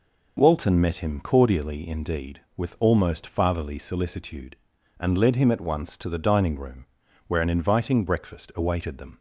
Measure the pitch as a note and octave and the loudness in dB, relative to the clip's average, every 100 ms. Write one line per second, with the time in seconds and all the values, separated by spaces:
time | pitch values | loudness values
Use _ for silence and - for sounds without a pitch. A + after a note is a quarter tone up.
0 | _ _ _ - C#3+ E3+ G#2 F2 F2 - | _ _ _ 4 4 4 2 4 2 0
1 | D#2+ D2 - B2+ A#2+ F2 D2 D2 E2+ D#2+ | -6 -6 2 4 4 2 -2 -8 -8 -8
2 | D#2 D#2 C2+ C#2+ _ - F2 - A2+ A2+ | -4 -6 -8 -16 _ -8 -8 0 4 4
3 | F2+ D#2+ - - F2+ E2+ D2 D2 - F2+ | 2 -2 -6 0 0 0 -6 -8 -6 -4
4 | F2 F2+ - D2+ C2 - _ _ _ _ | -4 -6 -12 -14 -14 -20 _ _ _ _
5 | F2 F#2 A#2+ B2 C3 A#2 E2+ D2+ D2 - | -2 2 2 4 2 2 -2 -4 -6 -10
6 | F#2 E2 F#2 G#2 F#2 C#2 C2+ C2 - _ | -6 -2 2 2 2 -2 -8 -14 -20 _
7 | _ _ _ E2+ E2+ E2+ E2 A2 A#2 B2+ | _ _ _ 0 2 2 2 0 2 0
8 | F2+ E2+ - - - - E2+ F2 E2 C2 | 0 -4 -4 -16 -12 -4 -2 -2 -6 -10
9 | C2 - | -16 -18